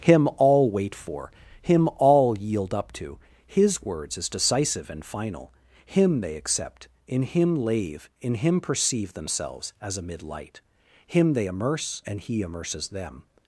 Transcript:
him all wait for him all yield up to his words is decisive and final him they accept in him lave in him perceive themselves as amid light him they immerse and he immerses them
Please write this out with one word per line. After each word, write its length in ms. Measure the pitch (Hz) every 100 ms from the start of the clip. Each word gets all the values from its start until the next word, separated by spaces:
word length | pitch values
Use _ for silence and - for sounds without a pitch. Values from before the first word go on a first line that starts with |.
him 260 | - 165 139 -
all 320 | 135 143 131
wait 240 | 98 101
for 360 | - - 73 67 - - -
him 260 | - 170 160 -
all 400 | 135 143 127 104
yield 360 | 107 104 95
up 180 | 104 -
to 260 | - 78 71 _ _
his 360 | _ - 202 185
words 340 | 107 80 71 -
is 120 | -
decisive 600 | 92 - 127 147 - 80
and 140 | 78
final 480 | - 104 110 87 - _ _ _
him 360 | _ 190 196 143
they 140 | 90
accept 520 | 78 - - 73 _ - _ -
in 160 | 127
him 320 | 131 175 175
lave 540 | 160 113 113 87 76 - _
in 140 | 123
him 260 | 117 156 180
perceive 520 | - 131 - 120 98
themselves 600 | - 78 - 69 64 - _
as 160 | 104 98
amid 260 | 87 82
light 380 | 78 76 - - _ _ _ _
him 280 | _ 175 165
they 120 | 131
immerse 560 | 98 92 123 156 - -
and 160 | - 101
he 220 | - 113
immerses 460 | 90 85 82 80 76
them 360 | 98 85 65 _ _